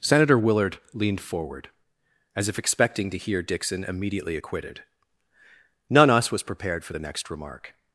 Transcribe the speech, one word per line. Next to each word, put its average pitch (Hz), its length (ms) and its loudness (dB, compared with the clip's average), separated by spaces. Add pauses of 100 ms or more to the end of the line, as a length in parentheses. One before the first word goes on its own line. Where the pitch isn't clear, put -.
Senator 147 360 6
Willard 107 420 2 (140)
leaned 104 280 -2
forward 71 480 -8 (680)
as 104 140 -2
if 104 80 -6
expecting 110 540 0
to 92 60 -8
hear 92 260 -2
Dixon 92 420 -4
immediately 92 540 -6
acquitted. - 460 -10 (1080)
None 143 200 8
us 120 200 4
was 104 120 -2
prepared 87 420 -6
for - 100 -12
the 80 80 -6
next 76 300 -10
remark. 73 460 -12 (200)